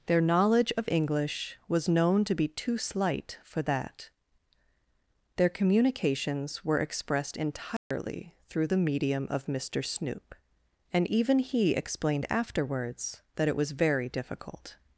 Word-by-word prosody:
Their 170 0 +5
knowledge 205 +9 +5
of 225 - -2
English 150 -2 -1
was 170 0 +1
known 175 +5 +5
to 195 -2 0
be 155 -3 +1
too 235 +10 -3
slight 195 -4 -2
for - - -4
that. - - -3 1.3
Their 180 -2 +5
communications 155 - +1
were 155 -1 +2
expressed 140 -2 -2
entirely 170 +3 -6
through 160 -1 -1
the 190 - +1
medium 140 -5 +1
of 140 +1 -4
Mister 130 - -3
Snoop, - - -5 0.6
and 175 0 +3
even 235 +5 +4
he 250 -7 +2
explained 150 -3 -1
afterwards 140 - -2
that 155 -1 +2
it 145 - -1
was 150 0 0
very 140 -4 +2
difficult. 125 0 -9
160 Hz, 130 wpm, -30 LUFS, 145-195 Hz, 1.3 s, Their